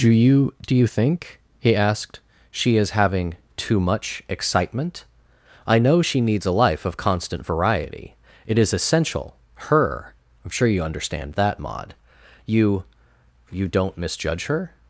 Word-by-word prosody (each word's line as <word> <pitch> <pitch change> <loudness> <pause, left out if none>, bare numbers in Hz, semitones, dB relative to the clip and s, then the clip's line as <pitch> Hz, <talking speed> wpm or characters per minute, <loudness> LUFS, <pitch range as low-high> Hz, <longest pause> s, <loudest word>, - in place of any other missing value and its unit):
"Do 115 - +6
you 130 +4 +5
do 130 - +1
you 125 -1 +5
think," 115 +10 -1 0.2
he 115 -2 +4
asked, 105 +1 -1 0.3
"she 120 -3 +2
is 105 -2 +2
having 95 -5 +1 0.2
too 110 -4 0
much 90 0 -2
excitement? 155 +9 -2 0.6
I 110 - +5
know 140 +9 +5
she 140 -6 +1
needs 105 -5 0
a - - +1
life - - +2
of - - -4
constant - - -2
variety; - - -2 0.3
it 110 +1 +1
is 105 -5 +3
essential 160 - 0 0.3
her. - - +2 0.3
I'm - - -13
sure 125 -1 +2
you 95 -6 +1
understand 75 -2 -6
that, 100 0 0
Maud? - - -10 0.5
You 105 -4 +2 0.7
you 95 0 -4
don't 95 +1 -1
misjudge 85 0 -5
her?" 165 +3 -4
110 Hz, 150 wpm, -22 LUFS, 95-125 Hz, 0.7 s, Do